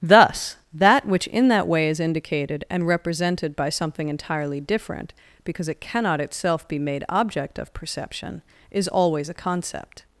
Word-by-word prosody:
Thus, 200 +6 +7 0.2
that 200 - +7
which 185 -3 +1
in 245 +4 +4
that 215 -5 +4
way 160 -2 +3
is 155 +2 -1
indicated 155 -3 -2
and 175 -1 -1
represented 170 -2 -1
by 140 0 -1
something 155 0 -3
entirely 150 -1 -4
different, 210 +10 -5 0.3
because 175 -1 -6
it 160 - -7
cannot 205 -10 -1
itself 165 +2 -2
be 150 - -4
made 140 -1 -3
object 220 -2 -1
of - - -11
perception, - - -9 0.3
is 200 -2 0
always 170 -5 +1
a - - -8
concept. 180 -1 -6
170 Hz, 160 wpm, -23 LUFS, 150-185 Hz, 0.3 s, Thus